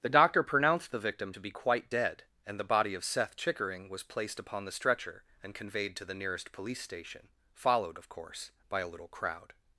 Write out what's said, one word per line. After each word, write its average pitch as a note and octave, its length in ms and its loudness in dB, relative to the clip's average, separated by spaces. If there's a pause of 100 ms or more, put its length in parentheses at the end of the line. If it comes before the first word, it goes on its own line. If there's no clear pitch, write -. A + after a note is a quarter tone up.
The A#2+ 80 -2
doctor D#3 320 8
pronounced D3+ 500 4
the A#2+ 80 -4
victim G2+ 320 -2
to G2 100 -14
be G2+ 100 -8
quite - 400 0
dead, A#2 380 -2 (200)
and G2+ 140 -8
the G#2 60 -4
body G#2 300 4
of F2 100 -8
Seth - 320 -2
Chickering F#2+ 520 -4
was F#2+ 140 -10
placed - 360 -6
upon G2 260 -6
the F#2+ 80 -6
stretcher - 500 -2 (180)
and G2 140 -12
conveyed G2+ 400 -6
to F#2+ 100 -10
the F#2+ 80 -8
nearest F#2+ 380 -6
police A2 300 -8
station, - 480 -12 (240)
followed, G#2+ 440 2
of - 120 -16
course, - 420 -12 (160)
by G2 140 0
a F2+ 60 -2
little E2+ 200 -10
crowd. - 460 -4 (260)